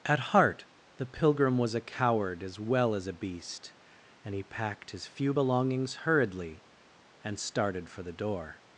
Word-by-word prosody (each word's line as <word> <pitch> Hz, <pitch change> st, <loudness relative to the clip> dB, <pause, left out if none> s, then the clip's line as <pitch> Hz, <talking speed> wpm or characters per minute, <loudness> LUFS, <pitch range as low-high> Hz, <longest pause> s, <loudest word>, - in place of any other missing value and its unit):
At 150 Hz, 0 st, +4 dB
heart 130 Hz, -, +5 dB, 0.3 s
the 135 Hz, -, -4 dB
Pilgrim 140 Hz, -1 st, +3 dB
was 120 Hz, -2 st, +1 dB
a 115 Hz, -, 0 dB
coward 105 Hz, -10 st, 0 dB
as 95 Hz, +1 st, -10 dB
well 120 Hz, 0 st, +2 dB
as 95 Hz, -2 st, -5 dB
a 95 Hz, -, -6 dB
beast, 85 Hz, 0 st, -9 dB, 0.5 s
and 105 Hz, -, -8 dB
he 100 Hz, 0 st, -5 dB
packed 105 Hz, +1 st, -7 dB
his 95 Hz, -4 st, -9 dB
few 140 Hz, 0 st, -2 dB
belongings 130 Hz, -1 st, +1 dB
hurriedly 95 Hz, -, +1 dB, 0.6 s
and 105 Hz, -1 st, -6 dB
started 90 Hz, -4 st, -2 dB
for 95 Hz, 0 st, -12 dB
the 90 Hz, -1 st, -10 dB
door. 95 Hz, -5 st, -6 dB
105 Hz, 165 wpm, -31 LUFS, 95-130 Hz, 0.6 s, heart